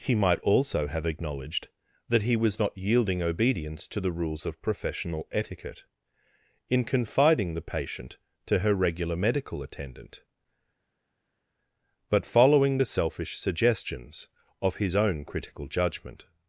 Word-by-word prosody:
He 130 - +2
might 95 -5 +3
also 100 - +2
have 80 +2 -4
acknowledged, 75 -1 -4 0.4
that 115 -2 +3
he 120 +2 +2
was 110 -2 +1
not 105 -3 0
yielding 100 -1 +1
obedience 85 - -1
to 105 - -4
the 95 -1 0
rules 80 -2 -4
of - - -7
professional 80 -2 -3
etiquette, - - -5 0.8
in 125 -1 +2
confiding 125 - +3
the 85 - -4
patient 60 -4 -6 0.3
to - - +3
her 105 +2 +3
regular 85 -3 0
medical 115 +10 -1
attendant, 65 -3 -12 1.9
but - - +2
following 135 +2 +6
the 135 - +3
selfish 115 - -1
suggestions 95 - -1 0.3
of 95 -1 0
his 95 -4 -1
own 100 -8 +2
critical - - -8
judgment. 90 -2 -3
95 Hz, 130 wpm, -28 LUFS, 80-115 Hz, 1.9 s, following